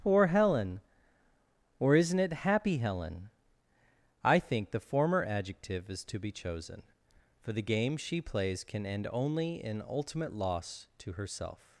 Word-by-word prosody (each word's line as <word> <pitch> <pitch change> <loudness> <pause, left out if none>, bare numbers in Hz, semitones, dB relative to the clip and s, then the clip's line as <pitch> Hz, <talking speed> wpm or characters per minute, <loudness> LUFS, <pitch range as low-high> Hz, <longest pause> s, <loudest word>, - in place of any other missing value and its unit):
Poor 200 -1 +7
Helen! 175 - +4 1.0
Or 135 +3 +7
isn't 170 +3 +5
it 190 -3 +2
happy 195 +3 +2
Helen? 90 - -4 0.9
I - - +8
think 120 - -3
the 115 - -2
former 145 - +2
adjective 95 -2 -5
is 95 - -7
to - - -7
be 105 +1 -6
chosen. 85 -3 -9 0.6
For 115 - -7
the 115 - -1
game 115 +7 +1
she 170 +3 -3
plays 95 - -3
can 105 +1 -6
end 100 +1 -4
only 160 +7 -1
in 110 -1 -5
ultimate 150 +3 -4
loss 95 -5 -4
to - - -10
herself. 100 -1 -8
115 Hz, 145 wpm, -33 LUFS, 100-165 Hz, 1.0 s, I